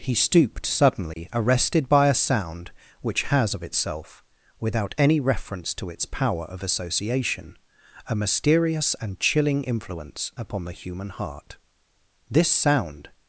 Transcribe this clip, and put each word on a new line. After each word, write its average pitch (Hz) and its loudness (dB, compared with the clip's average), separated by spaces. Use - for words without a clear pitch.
He 127 -2
stooped - 4
suddenly, 85 0
arrested 123 2
by 143 6
a 139 4
sound 87 -2
which - -2
has 123 2
of 87 -6
itself, - -6
without 110 -2
any 147 4
reference 117 -2
to 90 -6
its - -8
power 92 -2
of 92 -10
association, 95 -4
a - -2
mysterious 156 2
and 101 -8
chilling 147 2
influence 92 -6
upon 104 -6
the 87 -6
human 92 -8
heart. 73 -8
This 165 4
sound 90 0